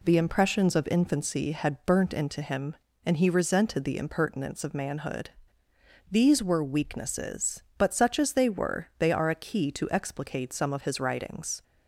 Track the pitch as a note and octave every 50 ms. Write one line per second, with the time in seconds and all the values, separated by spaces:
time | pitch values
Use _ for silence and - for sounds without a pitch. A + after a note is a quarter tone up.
0 | - F3 E3+ E3 D#3+ - - - G3 F#3+ - G#3+ F#3+ F3 - D#3+ D3 - - F3
1 | F3 - D#3+ C#3+ - - - D3 C#3+ C#3+ D#3 - - D3+ C#3 - _ - F3+ F#3+
2 | F#3+ F3 - - D3+ D#3 - - C#3+ - C#3 C3 C#3 D3 D#3 _ _ _ _ _
3 | _ E3+ E3+ D3+ F#3 F3+ E3+ F3+ F3 - F#3+ F#3+ G#3+ A3 - C#3 C3+ C#3 C3+ C#3
4 | D3 D3+ - - D#3+ - - C3+ C3+ - - - - D3 C#3+ C#3+ C#3 C#3 D3 D#3
5 | D3+ - - - - - _ - - _ _ _ _ _ _ _ _ _ - -
6 | _ - F#3 A3 B3 C#4 D4+ - G#3+ F3+ F3 D#3+ D3+ C3+ C3+ D3+ C#3+ - - -
7 | A2+ - - - - - - - - - - - _ _ _ _ G3+ F#3 - -
8 | A#3+ A#3+ - - D4 C4+ - C4+ B3+ A#3+ G3 - - - - - E3 _ _ _
9 | D#3+ D#3+ E3+ - D#3+ D#3+ D#3+ - - - - G#3+ D3+ C#3+ - - D#3 - - F#3+
10 | - - - - B2+ - - C3+ B2+ B2 - - D3+ C#3+ C#3 C#3 - C#3+ C3 -
11 | C3+ B2+ B2+ B2 - - - - D#3+ - - - _ _ _ _ _